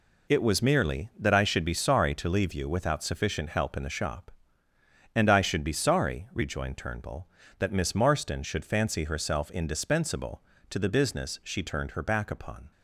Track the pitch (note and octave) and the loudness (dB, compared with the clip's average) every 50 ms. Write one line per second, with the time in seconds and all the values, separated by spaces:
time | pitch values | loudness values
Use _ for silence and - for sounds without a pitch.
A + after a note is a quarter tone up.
0 | _ _ _ _ _ _ C#3+ - G2 A2+ G2 - A#2 C3 D3 C#3 G2+ D2+ C2+ C2+ | _ _ _ _ _ _ 2 4 4 4 2 4 4 4 4 4 4 2 0 -2
1 | F#2+ A#2 _ - G#2 G#2 G2+ G2+ G#2 - - G2 D#2+ E2+ E2 - - - C#3 A#2 | -6 -10 _ 0 2 6 6 6 4 4 0 0 0 0 -2 0 2 4 4 4
2 | F2 C#2+ D2 - - F2 F2 G#2 G2+ E2 - C#2+ C2+ C#2+ E2 F2+ - E2+ D#2 - | 4 2 0 -2 -2 0 2 2 0 0 -2 -6 -4 -2 -2 -2 0 -2 -2 -2
3 | - - - - G#2 G#2 - - D2+ D2 - F2 D2 - - - C2+ C#2 - - | -4 -6 -2 -2 -2 -2 0 -4 -6 -4 -2 -2 -2 -2 -4 -6 -6 -6 -4 -4
4 | G#2 D2 A#1 F2 - - - _ _ _ _ _ _ _ _ _ _ _ _ _ | -6 -6 -6 -10 -16 -18 -20 _ _ _ _ _ _ _ _ _ _ _ _ _
5 | _ _ _ A2+ A2 G#2 G2+ G2 F#2+ - - E2 D2 D#2+ D2+ - - D3 E3+ F#3+ | _ _ _ 4 6 8 8 6 6 2 0 0 -2 -2 -4 0 2 4 4 4
6 | A#2+ C#2+ B1+ B1+ G2 B2 - - D#2 C2+ - C#2 C2 C2 B1+ - - B1+ A#1+ A#1 | 2 0 -2 -6 -10 -8 -4 -4 -4 -4 -4 -6 -6 -6 -8 -8 -8 -10 -10 -8
7 | - A#1 A#1 D#2 F#2 _ _ _ - - - _ G2 F#2 G2 F#2+ F2 - - F#2+ | -10 -10 -10 -10 -12 _ _ _ -20 -20 -6 _ -4 0 0 0 0 0 2 4
8 | A#2 C#3+ D3+ - - - D#2 C2+ - - - D#2+ - - A2 G#2+ A2 G#2+ - F2 | 4 4 4 2 -2 -6 -6 -6 -6 -4 -6 -6 -4 -2 0 0 0 0 -2 -4
9 | D#2 D2 D#2 D2+ - - D#2+ D2 D2 - - F2+ E2 D2+ D2+ - - - D3 E3 | -4 -4 -4 -4 -2 -2 -2 -2 -2 -4 -4 -4 -4 -4 -4 -6 -2 0 0 0
10 | D#3+ - - C#2 B1+ - - - _ _ _ _ _ _ - G2+ F#2 G2 G2 C3+ | 0 -2 -4 -6 -6 -10 -10 -14 _ _ _ _ _ _ -6 -2 -2 0 2 2
11 | C#3+ - - D2 C2 - - - _ - - G2+ E2 - - D2 C#2+ C#2 - - | 2 0 -2 -6 -8 -8 -10 -12 _ -8 -6 -6 -6 -4 -4 -4 -4 -4 -6 -6
12 | D2+ - A2 G#2+ G#2 - - - - - - - A#1+ - _ _ | -4 -2 -2 -2 -2 -4 -8 -10 -10 -14 -14 -14 -18 -20 _ _